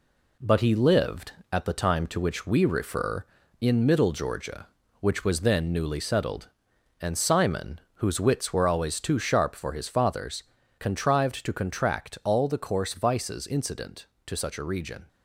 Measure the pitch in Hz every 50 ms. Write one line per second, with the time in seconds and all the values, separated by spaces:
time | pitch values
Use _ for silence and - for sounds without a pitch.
0 | _ _ _ _ _ _ _ _ 127 110 107 104 117 117 110 107 120 151 185 143
1 | 73 60 - - - - - - - _ - 90 - - 85 - - 95 87 80
2 | 85 - - 87 87 87 82 - - 87 107 147 185 139 85 67 - - - -
3 | - 55 57 - - _ _ _ _ _ _ _ 117 123 120 117 117 135 165 156
4 | 127 90 80 - 69 64 57 52 - - - - - _ _ _ _ _ _ _
5 | - 101 98 - - 101 90 82 90 117 107 85 82 82 85 85 80 76 76 73
6 | - - 117 107 73 60 50 - - _ _ _ _ _ _ _ _ _ _ _
7 | 87 87 85 - - - 160 180 185 104 80 - 50 53 76 - _ _ _ _
8 | - 101 90 - 92 127 127 - - - - 92 90 90 85 82 82 76 - -
9 | - - 156 117 - - - 110 82 71 - - - 69 69 76 - - - 123
10 | 127 107 - - - - - - - _ _ _ _ _ _ _ - 104 98 -
11 | - 143 139 139 135 131 - - - - 107 - 101 92 - - 131 110 69 53
12 | - - - - _ 101 104 120 139 143 147 143 - - 101 95 95 - - -
13 | - 120 127 120 - - - - - - 143 143 - - - - - 50 - -
14 | - _ _ _ _ - 95 - - 78 - - 73 80 95 92 80 67 58 -
15 | - _ _ _